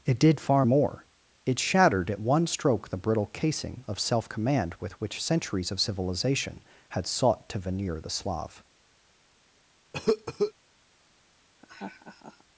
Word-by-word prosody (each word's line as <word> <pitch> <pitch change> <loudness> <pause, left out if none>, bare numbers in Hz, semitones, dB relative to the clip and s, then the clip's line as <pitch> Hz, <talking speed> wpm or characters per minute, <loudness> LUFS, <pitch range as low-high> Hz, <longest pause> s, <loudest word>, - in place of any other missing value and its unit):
It 130 -4 +1
did 155 -2 +7
far 140 -1 +4
more, 135 +4 +3 0.4
it 130 -1 0
shattered 170 - +5
at 100 0 -5
one 140 +9 +3
stroke 145 - +1
the 95 - -5
brittle 105 +1 0
casing 150 -3 -4
of 105 -3 -7
self 115 -3 0
command 110 -6 -1
with 90 +1 -10
which 110 0 -5
centuries 105 - -1
of 95 -1 -2
civilization 95 +5 -1 0.3
had - - -4
sought - - +1
to 110 - -5
veneer 95 -3 -5
the - - -11
Slav. - - -5
110 Hz, 125 wpm, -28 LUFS, 95-140 Hz, 0.4 s, did